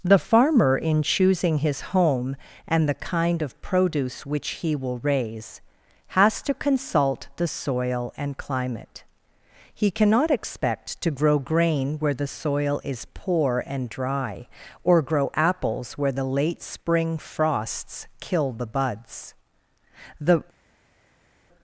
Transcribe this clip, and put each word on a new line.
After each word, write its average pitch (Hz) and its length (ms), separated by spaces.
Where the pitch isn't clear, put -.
The 180 160
farmer, 226 560
in 156 280
choosing 180 560
his 143 220
home 139 540
and 160 220
the 139 60
kind 170 460
of 143 200
produce 151 640
which 143 240
he 156 140
will 127 240
raise, 117 640
has 202 340
to 277 120
consult 156 720
the 175 100
soil 123 720
and 143 200
climate. 127 680
He 208 180
cannot 220 400
expect - 680
to 165 100
grow 147 280
grain 151 600
where 147 140
the 139 140
soil 143 560
is 135 300
poor 147 520
and 127 240
dry, 127 580
or 175 180
grow 143 340
apples 123 640
where 143 120
the 135 140
late 139 380
spring 165 540
frosts - 880
kill 147 360
the 113 140
buds. 117 680
The 160 240